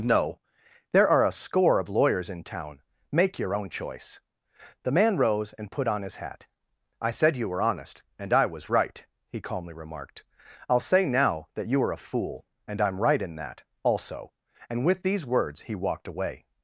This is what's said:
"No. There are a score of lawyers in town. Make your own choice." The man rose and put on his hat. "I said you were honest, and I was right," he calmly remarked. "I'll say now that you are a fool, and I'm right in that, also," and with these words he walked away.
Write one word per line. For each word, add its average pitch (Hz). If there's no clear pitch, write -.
"No. 92
There 190
are 143
a 98
score 175
of 92
lawyers 101
in 87
town. 76
Make 185
your 95
own 101
choice." -
The 127
man 196
rose 107
and 107
put 135
on 104
his 98
hat. 67
"I 117
said 156
you 117
were 90
honest, 101
and 98
I 127
was 80
right," 107
he 110
calmly 87
remarked. 78
"I'll 123
say 185
now 120
that 98
you 131
are 101
a 82
fool, 85
and 104
I'm 95
right 123
in 87
that, 73
also," 80
and 123
with 185
these 185
words 107
he 110
walked 90
away. 82